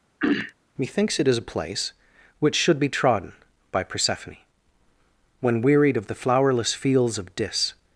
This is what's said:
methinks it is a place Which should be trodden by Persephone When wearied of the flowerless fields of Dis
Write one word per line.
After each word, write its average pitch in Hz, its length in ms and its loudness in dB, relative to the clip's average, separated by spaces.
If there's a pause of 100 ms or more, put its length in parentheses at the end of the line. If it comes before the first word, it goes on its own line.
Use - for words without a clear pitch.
(760)
methinks 190 420 -2
it 147 80 2
is 123 100 4
a - 160 -8
place 92 400 -6 (460)
Which 151 160 0
should 160 240 2
be 143 100 0
trodden 104 440 0 (380)
by 95 120 0
Persephone - 540 -6 (1040)
When 117 220 0
wearied 143 340 4
of 104 100 -4
the 110 80 -6
flowerless 127 600 0
fields 123 420 2
of 95 180 -10
Dis - 380 -4 (220)